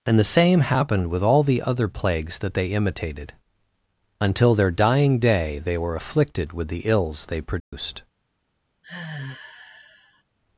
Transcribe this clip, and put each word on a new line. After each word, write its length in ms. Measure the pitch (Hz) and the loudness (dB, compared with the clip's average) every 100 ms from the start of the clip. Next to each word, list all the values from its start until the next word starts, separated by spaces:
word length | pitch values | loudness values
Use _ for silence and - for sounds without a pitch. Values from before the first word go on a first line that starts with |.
And 120 | - 113 | 4 4
the 60 | |
same 380 | 104 - 170 180 | 6 4 4 4
happened 460 | 135 135 - 101 85 | 2 0 0 -2 -2
with 140 | 90 | 0
all 220 | 101 143 | 2 2
the 180 | 143 123 | 2 0
other 260 | - 123 110 | -2 -2 -4
plagues 520 | - 98 82 80 - | -2 -2 -2 -4 -6
that 140 | 98 | -4
they 120 | - 92 | -4 -2
imitated: 680 | 104 98 - 82 71 - - _ _ _ _ _ _ _ _ | 0 -2 -4 -8 -10 -14 -18 _ _ _ _ _ _ _ _
until 360 | 101 92 120 | 0 4 4
their 160 | 107 95 | 4 2
dying 480 | 85 107 135 143 127 | 2 2 4 2 2
day 400 | 117 101 80 73 | 2 2 -2 -6
they 180 | 85 85 | -4 -4
were 180 | 85 | -4
afflicted 580 | 80 - 151 147 - 78 | -6 -4 -2 0 -2 -6
with 160 | 82 78 | -6 -6
the 180 | 85 110 | -4 0
ills 400 | 110 82 78 - | 0 0 -4 -6
they 120 | 82 | -6
produced. 640 | 73 87 _ 80 - - _ _ _ _ _ _ _ _ - 175 165 147 135 131 - - - - - _ _ _ _ _ _ | -6 -8 _ -10 -10 -10 _ _ _ _ _ _ _ _ -18 -14 -12 -10 -12 -14 -20 -20 -20 -20 -20 _ _ _ _ _ _